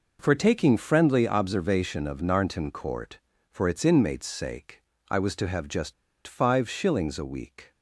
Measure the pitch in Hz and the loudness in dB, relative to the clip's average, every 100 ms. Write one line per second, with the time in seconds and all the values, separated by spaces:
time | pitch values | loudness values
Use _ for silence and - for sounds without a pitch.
0 | _ _ - 143 208 240 160 110 - 156 | _ _ 0 4 4 4 4 2 2 4
1 | 160 127 113 104 95 101 85 95 92 85 | 4 4 2 0 0 -2 0 0 0 -4
2 | 73 71 85 95 92 - 73 - 73 60 | -6 -4 0 2 0 -4 -8 -6 -8 -8
3 | 57 - _ _ _ - 90 85 156 165 | -10 -20 _ _ _ -2 -2 2 4 4
4 | 90 65 - - 67 60 - - _ _ | 4 -2 -10 -8 -8 -10 -16 -20 _ _
5 | _ 98 98 - 95 90 73 82 78 _ | _ -2 -2 -4 -4 -4 -6 -6 -8 _
6 | _ _ - - 123 131 117 - 202 127 | _ _ -20 -2 0 2 -2 -2 0 0
7 | 78 73 69 67 60 - - _ | -2 -4 -8 -10 -12 -20 -20 _